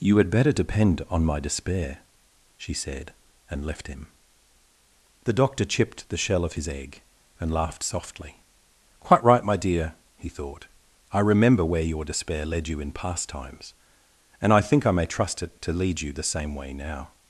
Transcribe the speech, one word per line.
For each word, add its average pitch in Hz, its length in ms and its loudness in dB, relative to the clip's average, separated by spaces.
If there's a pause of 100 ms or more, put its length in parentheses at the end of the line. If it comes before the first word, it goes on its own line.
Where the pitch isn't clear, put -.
"You 101 140 6
had 92 140 4
better 131 200 4
depend 95 600 2
on 82 120 2
my 76 160 0
despair," 73 600 -6 (580)
she - 160 -10
said, - 400 -10 (380)
and 71 120 -6
left 76 220 -8
him. 71 220 -14 (1160)
The 120 80 0
doctor 107 300 0
chipped - 460 -4
the 85 80 -6
shell 90 260 0
of 82 100 -4
his 78 180 -8
egg, 69 320 -12 (360)
and 82 140 -4
laughed 80 320 -4
softly. - 580 -10 (580)
"Quite - 240 4
right, 120 200 8
my 101 140 2
dear!" 85 380 0 (200)
he 82 140 -12
thought. 71 380 -12 (440)
"I 98 80 2
remember 104 440 6
where 82 160 0
your 80 240 -2
despair 76 400 -4
led 80 240 -4
you 78 100 -4
in 73 140 -6
past - 380 -8
times; 65 420 -14 (680)
and 101 100 4
I 104 80 8
think 143 260 2
I 107 60 4
may 87 140 2
trust - 360 -4
it - 200 -12
to 85 100 -4
lead 87 300 -2
you 73 100 -6
the 76 100 -8
same 76 320 -6
way 67 200 -10
now." 69 380 -10 (180)